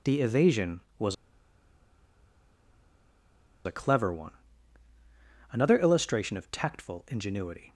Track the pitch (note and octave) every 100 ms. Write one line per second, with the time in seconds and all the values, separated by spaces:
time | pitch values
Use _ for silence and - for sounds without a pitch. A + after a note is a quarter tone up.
0 | - C#3+ A#2+ B2 F3 A2+ F2+ E2+ _ _
1 | G#2 F#2+ _ _ _ _ _ _ _ _
2 | _ _ _ _ _ _ _ _ _ _
3 | _ _ _ _ _ _ F2+ - - C3+
4 | G2+ E2 D#2 - - - _ - - -
5 | - - - - - A#2+ C#3+ A#3+ F3 E3+
6 | - A2+ G2 F#2+ - - D3+ - - F2
7 | - A#2 G2+ G2 F2+ E2 -